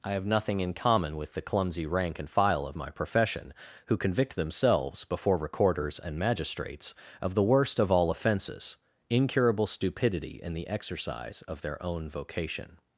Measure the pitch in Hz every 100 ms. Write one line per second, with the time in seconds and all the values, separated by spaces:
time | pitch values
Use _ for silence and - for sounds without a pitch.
0 | 101 98 98 107 - 98 90 87 123 110
1 | 78 78 76 - - 101 92 85 78 90
2 | 87 - 73 - 101 80 69 80 69 -
3 | 78 117 110 - - - - - - 110
4 | 98 92 131 - 80 - 127 87 69 -
5 | - 87 101 90 76 - 98 80 76 -
6 | 87 76 101 101 76 - - 69 - -
7 | - - 95 95 101 135 139 - 98 92
8 | 85 85 113 101 - - - - _ _
9 | _ 120 135 135 123 107 107 - 95 -
10 | 123 90 71 - 87 82 - 104 - -
11 | - 58 57 - - - 76 73 90 85
12 | 78 73 69 - 80 - - - _